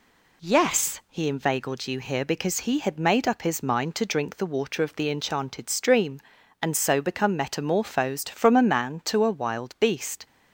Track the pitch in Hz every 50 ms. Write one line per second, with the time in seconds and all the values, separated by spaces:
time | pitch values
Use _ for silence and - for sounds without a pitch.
0 | _ _ _ _ _ _ _ _ 165 165 226 302 349 - - - - - - -
1 | _ _ - - 160 147 139 135 - 139 131 131 - 135 131 123 - - 131 131
2 | 123 - 139 127 139 143 - - - 185 - - - 233 254 294 - 190 156 156
3 | 160 170 196 254 - 269 220 - - 170 160 - - 135 120 120 131 165 165 -
4 | 226 196 - 156 147 147 - - 196 175 147 135 139 - - - 160 151 - -
5 | 151 147 147 147 - - 156 143 139 135 - - 123 - - - - 247 254 240
6 | 190 147 135 139 _ _ - _ _ _ _ _ - 165 151 - - - 139 139
7 | 143 - - - 208 208 190 151 139 - - - 147 147 165 202 220 - - 139
8 | 131 131 135 147 - - - - - 226 240 254 247 208 147 120 120 127 147 165
9 | _ - - 214 214 226 196 139 123 117 113 117 123 127 - _ 220 233 180 135
10 | - - - _ - _ _ _ _ _